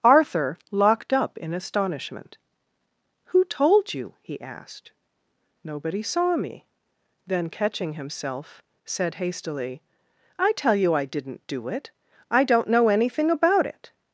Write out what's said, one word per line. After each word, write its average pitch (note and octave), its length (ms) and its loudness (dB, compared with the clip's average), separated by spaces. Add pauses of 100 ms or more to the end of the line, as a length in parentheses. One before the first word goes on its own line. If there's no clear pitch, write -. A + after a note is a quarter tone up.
Arthur A3+ 540 4 (140)
locked G3+ 420 2
up - 240 -2
in D#3+ 160 -6
astonishment. F3+ 840 -6 (880)
"Who F#4 200 2
told F#4 480 2
you?" B2+ 280 -8
he - 200 -10
asked; - 500 -16 (720)
"nobody D#3 380 -6
saw F4 340 0
me;" E3+ 300 -6 (600)
then, F3 220 -2
catching G3+ 440 -4
himself, C#3+ 720 -10 (200)
said - 320 -4
hastily, D3 680 -6 (560)
"I G4 180 2
tell B3+ 180 2
you F#3 200 2
I C#3+ 100 0
didn't C3+ 440 -8
do B2 200 -6
it. G3+ 220 -8 (400)
I C4 140 4
don't A#3 240 2
know A#3 200 4
anything A#3+ 420 2
about E4+ 360 4
it." - 260 -12 (220)